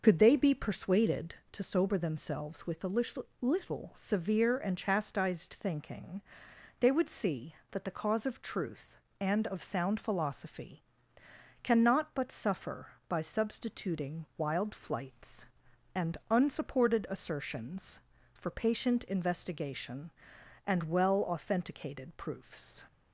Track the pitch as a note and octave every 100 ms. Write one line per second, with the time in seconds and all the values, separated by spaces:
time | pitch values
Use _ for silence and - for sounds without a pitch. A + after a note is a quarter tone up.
0 | - D#3+ G#3+ C#4 C#4 C4+ - - - F#3+
1 | A3 C3 E3 - _ - F#3+ F#3 F#3+ F#3+
2 | D#3+ D#3 - D3 D3+ E3+ - D#3+ F#3 G#3
3 | A#3+ - - _ B3 F4+ - D3 F3 -
4 | - F#3+ E3+ G#3+ A#3 B3+ - F3+ - G3
5 | - - F#3+ E3+ - - G3 D3+ - C#3+
6 | - F#3 - - - - - _ B3 C#4
7 | - - F#3+ C3 D#3 - _ - - -
8 | G#3+ A3 C4 - - G3 B2 G2 - -
9 | _ _ F#3+ G#3+ G#3+ F#3 - F#3+ F3+ G#3+
10 | - F#3+ D3+ - D#3 - B2 - _ _
11 | _ - - - - - - A#3 A#3 C4+
12 | D#4 - B3 - G#3+ F#3+ - C#3 - -
13 | _ E3+ D#3 - G#3+ - A3+ - F#3+ D#3
14 | C#3 D#3+ D#3 - D3+ E3 G#3+ - - B2
15 | C3 - - - - _ - _ _ F#3+
16 | E3 - _ A#3 C#4+ - - C4 A#3+ A3
17 | G3 G3 - D3 - C3 A#2 F#3+ - -
18 | _ _ _ - - - A3+ A#3 B3+ A#3+
19 | - F#3+ F3 F3 - D#3 C#3+ C3 - B2+
20 | D#3+ _ - - - - - F#3 D#3+ F3
21 | F#3 G3 - E3+ - F#3 - - C#3+ C#3+
22 | C3+ - - B2+ - - - - - _
23 | _